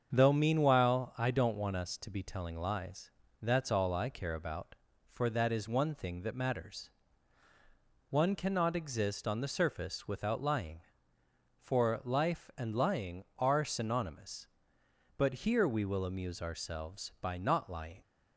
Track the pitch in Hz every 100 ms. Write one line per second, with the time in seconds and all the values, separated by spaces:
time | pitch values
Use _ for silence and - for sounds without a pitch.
0 | _ 123 135 143 156 160 143 127 123 127
1 | 127 - 120 123 120 104 101 95 90 -
2 | - 98 92 98 85 82 87 101 90 92
3 | - _ _ _ 110 131 - 101 92 87
4 | 113 - 87 80 82 82 - - _ _
5 | _ - 120 113 117 113 104 120 156 151
6 | 90 87 101 127 131 107 - - - _
7 | _ _ _ _ _ _ - _ _ _
8 | _ 139 175 202 190 190 170 170 156 117
9 | 104 104 113 107 135 - 165 - 87 -
10 | - 98 104 117 143 143 82 80 _ _
11 | _ _ _ _ _ _ - 131 113 113
12 | 123 131 165 165 - - 117 110 160 170
13 | 92 90 - - 131 147 147 - 110 123
14 | 95 73 - - - _ _ _ _ _
15 | _ - 135 131 214 240 175 110 101 98
16 | 92 92 92 87 85 82 - 80 80 98
17 | - - 92 90 101 156 - 85 80 90
18 | _ _ _